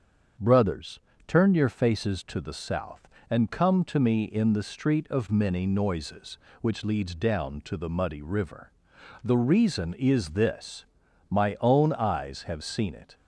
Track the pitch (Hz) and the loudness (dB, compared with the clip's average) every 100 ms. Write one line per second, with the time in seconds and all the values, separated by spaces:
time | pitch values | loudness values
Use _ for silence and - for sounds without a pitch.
0 | _ _ _ _ 107 127 98 69 - - | _ _ _ _ 6 6 6 0 -12 -18
1 | _ _ - 156 196 175 131 - 117 110 | _ _ 2 4 6 6 2 2 2 2
2 | 104 95 - 101 73 - - 85 - - | -2 -4 -6 -8 -8 -12 -6 -6 -6 -18
3 | _ - _ 117 110 - 180 190 170 147 | _ -20 _ 0 0 2 2 2 0 2
4 | 123 110 107 107 113 107 - - 151 151 | 2 2 0 0 2 2 -2 -6 -2 -2
5 | - 139 104 107 101 90 95 98 101 85 | -2 -4 0 0 2 0 0 0 0 -4
6 | 78 82 - - _ - 117 104 104 107 | -8 -16 -18 -20 _ -6 -6 -4 -4 -2
7 | 90 82 113 101 69 73 - 92 82 87 | -4 -2 -2 -2 -4 -10 -10 -8 -4 -4
8 | 90 73 73 101 87 - - _ _ - | -4 -6 -6 -4 -4 -10 -20 _ _ -20
9 | - - 117 123 120 196 226 - 85 90 | -20 -10 0 0 4 4 2 0 -6 -2
10 | 131 135 82 90 110 - - - _ _ | 2 2 0 0 0 -2 -14 -20 _ _
11 | _ _ _ 101 101 101 120 139 151 123 | _ _ _ 0 0 0 4 4 4 0
12 | 107 80 69 67 - 78 - - 101 - | -2 -2 -6 -12 -8 -8 -6 -4 -4 -6
13 | - - | -20 -20